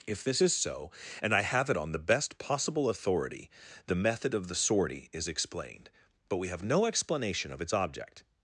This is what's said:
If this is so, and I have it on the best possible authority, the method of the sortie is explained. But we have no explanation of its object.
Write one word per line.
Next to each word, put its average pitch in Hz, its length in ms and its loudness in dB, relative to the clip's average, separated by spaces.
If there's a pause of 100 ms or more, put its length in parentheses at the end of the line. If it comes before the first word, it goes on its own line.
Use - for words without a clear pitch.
If 104 160 -6
this 131 180 2
is 180 140 6
so, 71 380 -4 (300)
and 107 120 2
I 101 80 6
have 127 280 2
it 110 60 4
on 80 160 -2
the 78 80 -2
best 110 380 2
possible 143 500 0
authority, 69 600 0 (360)
the 92 100 0
method 113 380 2
of 92 140 0
the 87 80 -6
sortie 80 560 2
is 80 160 -6
explained. - 640 -8 (380)
But 95 100 0
we 90 100 -2
have 90 160 -6
no 160 220 4
explanation 123 680 -2
of 67 100 -8
its 82 120 -2
object. 82 500 -2 (200)